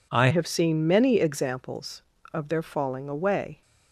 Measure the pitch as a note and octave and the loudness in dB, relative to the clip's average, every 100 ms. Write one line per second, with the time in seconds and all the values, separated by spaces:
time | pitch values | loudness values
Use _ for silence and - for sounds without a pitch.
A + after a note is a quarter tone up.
0 | _ A#2+ C3 E3+ D#3+ - E3 D#3+ D#3+ G3 | _ 2 4 2 -2 0 0 2 4 4
1 | C4 A3 E3 C#3+ C3+ B2+ - A#2+ - - | 4 4 2 0 -4 -4 -10 -12 -12 -16
2 | _ _ - D#3+ D3 D#3+ D#3+ D#3 C#3 C3 | _ _ -10 -10 -4 -4 -4 -4 -4 -6
3 | C#3+ D3 G3 F3+ - D#3 _ _ _ | -8 -4 -2 -2 -4 -14 _ _ _